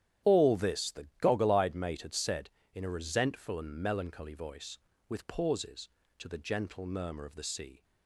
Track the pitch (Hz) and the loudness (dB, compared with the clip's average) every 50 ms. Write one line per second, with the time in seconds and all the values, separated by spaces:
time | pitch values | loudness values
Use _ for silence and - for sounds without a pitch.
0 | _ _ _ _ _ 208 196 180 156 135 117 92 101 95 80 - - - - - | _ _ _ _ _ 8 8 10 8 8 6 4 2 0 0 -2 -6 -6 -8 -12
1 | 73 - _ _ - - 127 104 110 107 101 101 95 92 82 90 92 87 82 - | -16 -16 _ _ 4 4 4 6 6 6 6 6 4 2 0 -2 -4 -4 -4 -6
2 | - 95 - - - - 92 76 71 - _ _ _ _ _ 95 95 92 90 82 | -8 -8 -6 -4 -2 -2 -4 -4 -6 -12 _ _ _ _ _ -8 -6 -4 -6 -6
3 | 82 78 82 113 123 139 135 - - - 95 82 80 76 73 78 92 104 104 98 | -6 -2 0 2 2 2 -2 -6 -8 -8 -6 -6 -6 -8 -8 -4 -2 -2 -2 -2
4 | 90 87 - - 80 76 76 73 82 73 71 71 - - - _ _ _ _ _ | -4 -6 -10 -12 -12 -12 -10 -10 -10 -12 -10 -12 -14 -14 -16 _ _ _ _ _
5 | _ _ 113 104 - - - - 170 165 135 98 - - - - - _ _ _ | _ _ -8 -8 -8 -8 -6 -2 0 0 0 -2 -4 -10 -12 -16 -16 _ _ _
6 | _ _ _ _ - 95 87 78 73 - 107 104 107 95 - - 92 90 92 95 | _ _ _ _ -12 -10 -10 -10 -4 -2 -2 -2 -2 -4 -8 -10 -8 -6 -4 -4
7 | 90 85 78 73 73 71 73 - 73 - - - 76 65 65 _ _ _ _ _ | -4 -6 -8 -8 -10 -12 -12 -10 -10 -8 -8 -8 -10 -14 -16 _ _ _ _ _
8 | _ | _